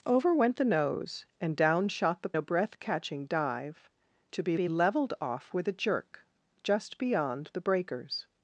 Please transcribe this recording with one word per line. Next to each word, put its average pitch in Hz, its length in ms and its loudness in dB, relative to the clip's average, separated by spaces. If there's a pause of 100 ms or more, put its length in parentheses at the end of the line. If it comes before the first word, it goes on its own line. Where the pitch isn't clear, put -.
Over 262 300 4
went 247 220 4
the 277 100 0
nose 156 600 0 (120)
and 160 160 -2
down 165 320 4
shot 170 360 0
the 175 140 -4
a 156 60 0
breath 175 360 -2
catching 156 480 -6
dive 143 640 -4 (400)
to 185 120 -6
be 165 140 0
be 175 140 0
leveled 190 540 2
off 127 320 -6
with 180 160 -2
a 196 80 -4
jerk, - 480 -4 (380)
just - 360 -2
beyond 151 540 -2
the 180 80 -6
breakers. 180 680 -2 (180)